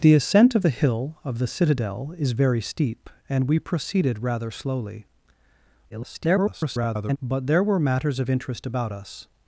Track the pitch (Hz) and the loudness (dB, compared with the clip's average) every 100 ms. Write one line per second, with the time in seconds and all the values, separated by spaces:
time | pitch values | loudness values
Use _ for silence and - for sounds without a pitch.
0 | 156 151 - 202 247 226 180 - 139 113 | 8 6 6 6 6 6 0 2 0 0
1 | 139 - 143 117 123 - 156 127 107 98 | -4 -8 -8 -4 -4 0 0 2 -2 -6
2 | 139 170 139 117 135 117 - - 135 110 | -8 -4 -2 2 2 0 -4 -2 -2 -2
3 | - _ _ 135 131 156 - 160 - 190 | -14 _ _ -2 2 0 0 -6 -2 0
4 | 143 107 123 120 113 - 135 131 104 101 | 0 -2 -4 -4 -6 -8 -6 -4 -6 -12
5 | - _ _ _ _ _ _ _ _ 110 | -16 _ _ _ _ _ _ _ _ -12
6 | 117 - 160 196 202 - 151 - 117 107 | -12 -4 0 2 0 -2 -4 -2 -2 0
7 | 107 135 123 131 131 160 202 196 143 127 | -2 -2 -2 -2 2 2 2 2 2 0
8 | 151 127 123 131 - 120 131 123 113 101 | 0 -2 -2 -2 -2 -8 -6 -4 -4 -8
9 | 98 - - _ | -12 -18 -20 _